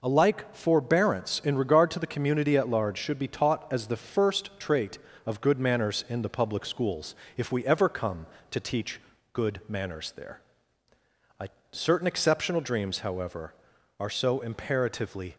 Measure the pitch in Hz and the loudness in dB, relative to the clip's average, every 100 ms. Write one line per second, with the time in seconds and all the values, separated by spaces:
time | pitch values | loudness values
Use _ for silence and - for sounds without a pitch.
0 | 131 143 190 - - - - 160 127 165 | 4 6 4 2 -10 -4 2 2 4 4
1 | 208 95 - - 147 139 131 156 170 165 | 4 0 -4 -4 0 0 6 6 6 0
2 | 156 147 143 151 147 139 123 113 107 95 | -6 -2 0 2 4 2 4 0 0 -2
3 | - 139 135 - 151 156 - 131 107 117 | -6 -4 -6 2 2 2 -2 -4 -2 -6
4 | - - 196 190 - - - 147 101 - | -2 2 2 0 -8 -14 0 0 0 -8
5 | - - - 104 139 135 127 123 107 - | -20 -10 -8 0 2 2 2 2 0 -2
6 | - 120 107 - 110 104 - - 113 80 | -4 -4 -4 0 0 0 -6 -4 -2 -2
7 | - - - - 120 127 123 165 190 - | -10 -16 -14 -8 -2 -2 2 4 2 2
8 | 110 85 80 - _ - - 120 110 - | -4 -4 -12 -20 _ -8 -4 -4 -4 -12
9 | - _ _ - 110 101 - 104 95 80 | -18 _ _ -2 -2 -4 -8 -6 -6 -8
10 | - - - - _ _ _ _ _ _ | -12 -12 -16 -16 _ _ _ _ _ _
11 | _ _ _ _ 98 _ _ - - 170 | _ _ _ _ -14 _ _ -4 0 2
12 | 180 - - 156 - 170 135 117 98 - | 0 0 2 2 0 -2 -2 -2 -2 -4
13 | 104 92 90 85 80 _ _ _ _ _ | -6 -4 -6 -8 -12 _ _ _ _ _
14 | 101 - 127 131 117 110 - 135 123 - | -6 -2 0 0 -4 -8 -2 0 0 -2
15 | 110 98 90 | -6 -6 -10